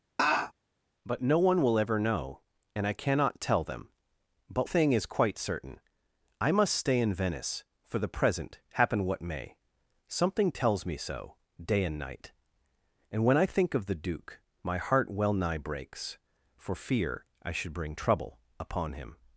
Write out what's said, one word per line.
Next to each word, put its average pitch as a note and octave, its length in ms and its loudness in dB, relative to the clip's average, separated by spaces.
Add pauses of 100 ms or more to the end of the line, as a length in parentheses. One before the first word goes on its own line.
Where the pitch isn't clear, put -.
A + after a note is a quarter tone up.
(1040)
But A#2+ 160 -4
no C#3 180 4
one F#3 240 6
will A#2 160 6
ever G#2+ 200 2
know, F#2+ 420 -2 (340)
and G2+ 120 0
I G#2 60 0
cannot C#3 480 0
tell F#2+ 220 2
them. B1+ 260 -8 (600)
But - 200 -2
thing D#3 280 4
is A2 120 2
quite - 340 0
certain. C#2 400 -6 (640)
I B2 100 2
must G3+ 240 2
stay B2+ 240 0
in A2 140 2
Venice F2 520 -4 (180)
for - 160 -6
the F#2+ 100 -2
present F2 500 -2 (140)
happen A#2 320 2
what F#2 160 -2
may. D#2 340 -6 (520)
Something F#3 440 0
tells G#2+ 320 0
me D#2+ 140 -4
so, A1 380 -10 (280)
day G2 220 2
and D2+ 140 -4
night. C2+ 340 -10 (760)
And A2 120 -2
when B2+ 140 6
I F3 80 6
think F#3 300 0
of G#2+ 100 0
the G2 100 -2
Duke E2 440 -8 (240)
my F2+ 140 -2
heart B2+ 340 2
well G#2 220 2
nigh E2+ 260 0
breaks C#2+ 580 -8 (400)
for - 180 -4
fear F2+ 520 -2 (160)
I E2+ 80 -8
should E2+ 220 -6
bring D#2 220 -6
trouble - 440 0 (200)
upon D#2+ 340 -4
him." C2 240 -12 (200)